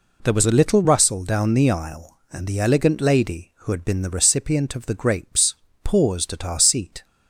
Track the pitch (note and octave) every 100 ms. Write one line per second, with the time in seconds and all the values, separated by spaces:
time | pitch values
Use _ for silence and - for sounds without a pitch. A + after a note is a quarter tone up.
0 | _ _ - G#2+ G#2+ A#2+ D#3+ G#3 D#3+ C#3
1 | - G2 F#2 G#2+ G#2+ A#2 C#3 F2 D#2+ -
2 | - _ _ - F#2+ G2+ G#2+ C#3+ D#3+ D#3
3 | C#3 C#3 G2 E2 - _ - F#2 F2 F#2
4 | F#2 F2 - C#3 - D3+ C#3 B2 - G#2+
5 | B2 G2+ - - - - _ _ - G3+
6 | C3 F2+ - F2 F#2 E2+ - C3 F2 -
7 | _ _